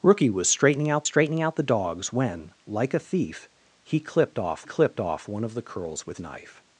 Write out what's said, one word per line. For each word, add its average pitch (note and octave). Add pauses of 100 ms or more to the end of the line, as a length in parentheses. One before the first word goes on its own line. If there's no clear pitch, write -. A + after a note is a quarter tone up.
Rookie F3+
was F#2
straightening D3
out D3
straightening D#3+
out D#3+
the D3+
dogs F#2+
when, F2+ (160)
like A2
a E3
thief, A2+ (360)
he D#3
clipped -
off F2
clipped -
off E2+
one G#2
of A2
the A#2
curls E2+
with E2+
knife. D2+ (180)